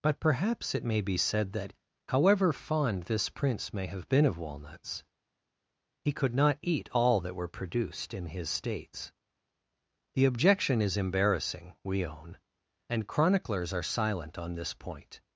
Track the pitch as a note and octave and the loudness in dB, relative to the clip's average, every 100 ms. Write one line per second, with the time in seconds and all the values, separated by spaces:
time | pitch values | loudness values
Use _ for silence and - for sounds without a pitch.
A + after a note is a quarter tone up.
0 | D#3 D3 D#3 B2+ G#3 A#3 - C3 B2 A2 | 0 2 2 2 0 -2 -4 -2 0 0
1 | G2 F2+ - G#2+ G2 G2 G2 - _ _ | 2 0 0 0 0 -4 -6 -12 _ _
2 | - C3 F3 G3+ F#3 - - D#3 C3+ F#2+ | -2 4 4 4 2 0 -2 0 2 0
3 | F2 A2 - - C#3 A#2 - G2+ F#2 F#2+ | 0 -2 -2 -2 0 0 -4 -4 -4 -6
4 | - C3+ D3 E2 D#2+ C#2+ D2 D#2 - - | 2 4 4 2 -6 -8 -12 -14 -12 -12
5 | _ _ _ _ _ _ _ _ _ _ | _ _ _ _ _ _ _ _ _ _
6 | D3 - C3 A#2+ D3 C#3 F3 D3 - A#2+ | -4 0 0 4 2 2 -2 -2 0 2
7 | B2 G#2+ F2+ F2+ F2 - F2+ A#2+ G2+ - | 4 4 0 -4 -6 -6 -4 -2 -2 -6
8 | - G2+ F2 F2+ E2 - A#2+ G2+ - - | -8 -8 -6 -6 -6 -6 -4 -6 -8 -14
9 | - _ _ _ _ _ _ _ _ _ | -16 _ _ _ _ _ _ _ _ _
10 | _ C3 C3 A#2+ E3 G3 - A#2+ G2+ F2+ | _ 2 2 4 4 4 2 2 2 2
11 | F#2+ F#2 G2+ F2+ - - E2 - F#2+ F#2+ | 0 2 2 2 -2 -10 -14 -10 -4 -2
12 | E2 D2+ D#2+ E2 _ _ _ _ _ A#2 | -2 -6 -14 -16 _ _ _ _ _ -4
13 | G#2+ - E3 G3 - G2 F2 F2+ - - | -2 0 2 2 0 -2 -2 -4 -2 -2
14 | G#2+ F#2+ D#2 - E2+ E2+ E2 - - D2+ | 0 -2 -4 -8 -6 -4 -6 -8 -10 -10
15 | - - _ | -14 -20 _